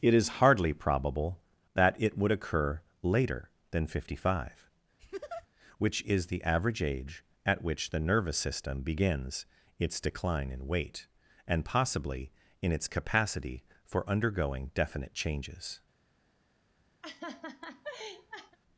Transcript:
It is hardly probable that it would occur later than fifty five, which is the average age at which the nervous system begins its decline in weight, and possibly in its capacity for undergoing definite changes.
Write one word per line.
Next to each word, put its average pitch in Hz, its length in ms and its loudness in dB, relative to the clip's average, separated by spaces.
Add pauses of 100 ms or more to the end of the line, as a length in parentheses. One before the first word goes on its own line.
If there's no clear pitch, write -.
It 117 140 8
is 110 240 4
hardly 101 340 8
probable 73 680 0 (340)
that 92 260 8
it 107 160 2
would 101 140 4
occur 78 500 0 (220)
later 92 480 0 (180)
than 82 160 2
fifty 73 400 -4
five, 87 420 -2 (1120)
which - 260 0
is 95 220 0
the 90 160 -6
average 87 400 0
age 69 420 -4 (220)
at 98 160 2
which 80 280 -4
the 80 100 -2
nervous 87 360 2
system 67 440 -4
begins 78 680 -2 (320)
its - 220 -2
decline 76 500 -2
in 65 160 -10
weight, 82 400 -4 (400)
and 82 180 0
possibly 71 680 -2 (280)
in 87 120 2
its 76 160 -2
capacity 76 720 -2 (220)
for - 260 -2
undergoing 87 640 0
definite 76 400 -2
changes. - 680 -6 (3000)